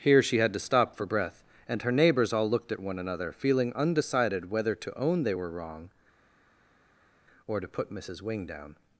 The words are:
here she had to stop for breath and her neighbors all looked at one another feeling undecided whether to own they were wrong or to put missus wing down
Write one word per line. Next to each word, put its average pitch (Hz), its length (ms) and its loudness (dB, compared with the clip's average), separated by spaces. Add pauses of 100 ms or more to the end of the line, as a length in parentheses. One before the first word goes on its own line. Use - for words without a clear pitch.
here 139 220 8
she 113 160 2
had 110 140 2
to 98 60 -4
stop 120 360 2
for 104 100 -6
breath 95 400 -4 (240)
and 113 140 -4
her 120 100 -2
neighbors 127 400 4
all 110 160 2
looked 113 240 -2
at 92 80 -4
one 95 180 -4
another 90 360 -6
feeling 131 400 0
undecided 123 760 0
whether 107 240 0
to - 240 -8
own 160 260 0
they 104 100 0
were 90 180 -4
wrong 82 400 -10 (1600)
or 104 140 -2
to 90 80 -10
put - 200 -6
missus 92 320 -10
wing 104 240 -4
down 76 300 -12 (240)